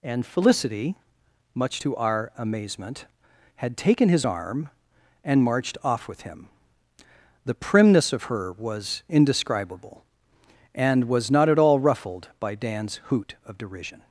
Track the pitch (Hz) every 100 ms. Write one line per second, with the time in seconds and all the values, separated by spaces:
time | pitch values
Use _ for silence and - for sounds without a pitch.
0 | 135 123 123 - 208 - 123 104 135 190
1 | _ _ _ _ _ 123 127 - 147 135
2 | 113 110 110 - 113 110 104 - 95 147
3 | - _ _ _ _ _ 123 120 190 240
4 | 220 170 123 87 85 131 151 _ _ _
5 | _ _ 151 139 120 123 123 - 143 117
6 | - 107 101 82 87 _ _ _ _ _
7 | _ _ _ _ - 117 - 202 214 180
8 | - 120 - 113 92 92 113 107 101 -
9 | - 156 143 127 - 107 92 90 - -
10 | _ _ _ _ _ _ _ - 131 131
11 | 120 123 117 143 156 156 156 139 143 127
12 | 98 90 - _ 107 107 120 107 107 -
13 | - 131 - - - 101 104 92 85 -
14 | _